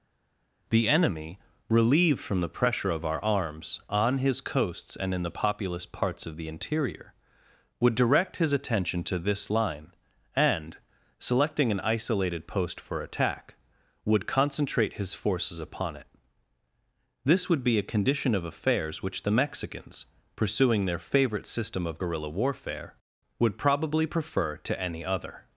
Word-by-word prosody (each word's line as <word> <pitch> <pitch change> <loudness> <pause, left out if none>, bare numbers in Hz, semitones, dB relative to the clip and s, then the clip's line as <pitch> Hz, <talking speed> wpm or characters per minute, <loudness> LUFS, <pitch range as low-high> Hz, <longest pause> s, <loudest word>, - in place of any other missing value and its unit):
The 115 0 +4
enemy, 90 - +2 0.3
relieved 135 +7 +5
from 95 -3 -2
the 85 - -1
pressure 115 +2 0
of 85 -1 -3
our 80 0 -2
arms 85 -7 0
on 110 +6 +2
his 135 -1 +1
coasts - - -2
and 95 -1 -2
in 90 - -2
the 85 - -3
populous 95 -3 -2
parts - - -4
of 80 -2 -8
the 80 -1 -7
interior, 135 - -4 0.7
would 120 -1 +5
direct 130 - +3
his 160 -4 +2
attention 100 -11 0
to 90 - 0
this 100 +4 +1
line, 105 -9 -1 0.4
and, 80 +1 +2 0.4
selecting 140 -1 +3
an 100 - -1
isolated 105 -7 0
post 90 -1 -3
for - - -5
attack, - - -2 0.5
would 105 -2 +2
concentrate 135 -4 +1
his 100 -1 -2
forces 90 -4 -1
upon 80 - -6
it. - - -16 1.2
This 175 +6 +4
would 160 -8 +2
be 120 -3 +4
a 100 - -3
condition 125 +3 +2
of 95 -4 -1
affairs 80 -1 -1
which 95 0 -3
the 100 - -1
Mexicans, 130 +7 -1 0.3
pursuing 110 -1 +3
their 85 -2 -1
favorite 120 +3 +1
system 100 -6 0
of 80 -2 -6
guerrilla 80 -4 -3
warfare, 125 - -4 0.4
would 115 -4 +2
probably 155 +2 +2
prefer 155 - -2
to - - -4
any 85 -3 -4
other. 95 -3 -4
105 Hz, 150 wpm, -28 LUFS, 85-130 Hz, 1.2 s, relieved